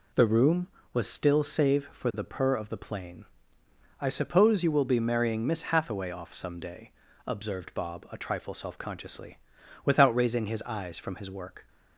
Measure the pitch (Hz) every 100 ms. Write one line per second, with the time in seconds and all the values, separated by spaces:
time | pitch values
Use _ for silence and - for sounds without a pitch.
0 | _ - 110 113 139 175 175 - _ 123
1 | 117 - 147 147 143 - 139 143 139 -
2 | 123 107 95 - 135 123 104 107 - 101
3 | 90 90 101 - _ _ _ _ _ _
4 | 139 - 139 175 220 208 165 147 127 120
5 | 117 120 117 110 120 160 - 165 156 101
6 | 92 87 87 - 90 87 87 87 113 _
7 | _ _ - 107 104 95 87 - 87 85
8 | - 107 - 98 - 92 92 - - 92
9 | - - 95 - _ _ - - - 139
10 | 135 117 123 120 107 110 - 107 90 -
11 | - 92 95 95 92 - - _ _